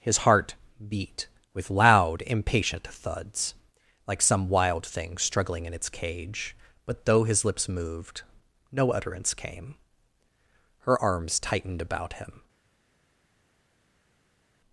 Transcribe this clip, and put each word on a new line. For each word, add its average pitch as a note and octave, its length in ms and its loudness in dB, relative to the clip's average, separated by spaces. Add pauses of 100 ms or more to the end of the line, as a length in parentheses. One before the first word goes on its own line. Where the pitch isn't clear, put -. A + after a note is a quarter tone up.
His A2+ 160 0
heart - 380 4 (300)
beat G2+ 420 -6 (260)
with F#2 160 -10
loud, G2 540 6
impatient G#2 640 -2
thuds, - 640 -8 (540)
like G2+ 120 -4
some G2 300 4
wild F#2 340 2
thing E2+ 340 -10
struggling F2 480 -2
in E2+ 100 -8
its - 140 -8
cage, E2+ 680 -8 (320)
but - 180 -6
though A2+ 180 6
his A2 220 0
lips - 240 -2
moved, E2 540 -8 (480)
no C3 200 2
utterance F#2 440 -4
came. G#2+ 400 -12 (1040)
Her B2+ 180 2
arms F2 400 0
tightened F#2+ 420 -4
about E2+ 340 -6
him. - 280 -16 (2250)